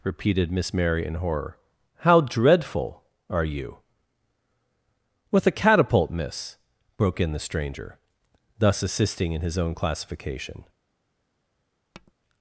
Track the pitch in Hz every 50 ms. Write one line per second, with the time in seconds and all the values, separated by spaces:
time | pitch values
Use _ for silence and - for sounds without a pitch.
0 | _ 98 87 - - 107 95 90 90 82 90 92 87 - - 90 87 85 82 82
1 | 82 80 80 82 90 87 78 73 69 - - _ _ _ _ _ _ _ _ _
2 | - 170 175 170 151 123 - 117 110 139 175 180 147 - - 82 64 53 - -
3 | _ _ _ _ _ _ 101 85 82 78 73 69 65 55 - - _ _ _ _
4 | _ _ _ _ _ _ _ _ _ _ _ _ _ _ _ _ _ _ _ _
5 | _ _ _ _ _ _ - 190 - 190 - - - 214 220 185 135 - 123 101
6 | 80 - 85 85 78 - - - - - - _ _ _ _ _ _ _ _ -
7 | 110 92 - - 90 80 76 73 - - - 82 73 71 67 - 50 50 - _
8 | _ _ _ _ _ _ _ _ _ _ _ - 110 101 98 - - 92 - -
9 | 117 - - - 95 82 82 80 85 85 82 92 85 82 82 - - 80 73 -
10 | - - 76 - - - 67 64 - - - - - _ _ _ _ _ _ _
11 | _ _ _ _ _ _ _ _ _ _ _ _ _ _ _ _ _ _ _ -
12 | _ _ _ _ _ _ _ _